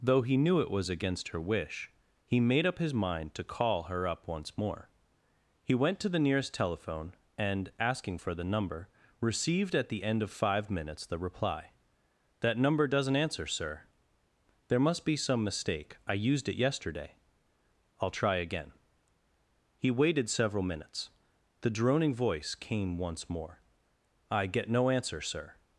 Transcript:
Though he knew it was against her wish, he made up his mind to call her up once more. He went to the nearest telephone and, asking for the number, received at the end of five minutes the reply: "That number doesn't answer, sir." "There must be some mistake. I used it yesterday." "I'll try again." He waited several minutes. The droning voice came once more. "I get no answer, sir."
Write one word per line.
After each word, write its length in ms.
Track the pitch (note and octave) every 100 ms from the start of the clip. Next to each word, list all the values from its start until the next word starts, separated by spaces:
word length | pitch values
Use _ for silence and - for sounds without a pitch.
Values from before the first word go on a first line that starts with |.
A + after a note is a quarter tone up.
Though 220 | A#2+ C3+
he 140 | B2 C3+
knew 220 | D#3 F3+
it 120 | F#2+
was 180 | G2 F2+
against 400 | E2+ F#2+ F2+ -
her 120 | E2+
wish, 500 | E2 G#2+ D2+ - - _ _ _
he 140 | _ B2
made 260 | A#2+ C3+
up 140 | F3+ F3+
his 140 | E3
mind 420 | B2+ F#2 E2 D#2
to 80 | -
call 400 | - - A#2 F#2
her 240 | D#2+ F2+ F2+
up 200 | E2 -
once 300 | D#2+ D#2 -
more. 320 | G#2 E2+ - _ _ _ _ _ _ _
He 120 | -
went 240 | B2+ D3 G3
to 100 | G#3
the 100 | F3
nearest 340 | C#3+ C#3 C3
telephone 640 | - F#2+ E2 - D#2+ D#2+ - _ -
and, 340 | G#2 F#2+ F#2 -
asking 380 | A#2 C3 - F2
for 180 | -
the 100 | E2+
number, 440 | F2+ G#2+ F#2 D#2+ - _ _ _
received 560 | A#2 G#2+ - F3 G3 D#3+
at 140 | B2
the 140 | G#2+
end 200 | G2+ A2
of 80 | G#2
five 380 | - G#2+ G2+ G#2
minutes 360 | F#2 D#2 D2+ -
the 120 | E2
reply: 540 | F2+ - G#2 D#2 - _ _ _ _ _ _ _
"That 180 | A#2 A2+
number 300 | C#3 D3+ D3
doesn't 300 | C#3 C3+ C#3
answer, 280 | D#3 - D#2
sir." 360 | - D#2+ D2+ - _ _ _ _ _ _ _ _
"There 100 | B2
must 240 | D3 F3
be 140 | - D3+
some 260 | - B2
mistake. 540 | G#2 - - D#2 - - -
I 60 |
used 340 | G2+ A2 C#3+ G#2
it 80 | F#2+
yesterday." 640 | B2+ C#3 - D2+ C#2+ _ _ _ _ _ _ _ _ _
"I'll 160 | F#2+ -
try 220 | G#2+ F#2
again." 340 | E2+ F2 D2 - _ _ _ _ _ _ _ _ _ _
He 140 | C3
waited 380 | A#2+ D#3 D3+ A#2
several 340 | - A2 G#2
minutes. 460 | F#2 E2 - - - _ _ _ _ _
The 160 | A#2+ A2
droning 380 | A#2+ D3+ D#3
voice 420 | A#2+ A#2+ D#2 - -
came 420 | - A2 F#2+ F2
once 320 | F2 E2 -
more. 300 | E2+ D#2+ - _ _ _ _ _ _ _
"I 140 | G#2+ G2
get 240 | A#2 G#2+
no 200 | A#2+ B2+
answer, 300 | C3 - D#2+
sir." 360 | - D#2+ D#2 - _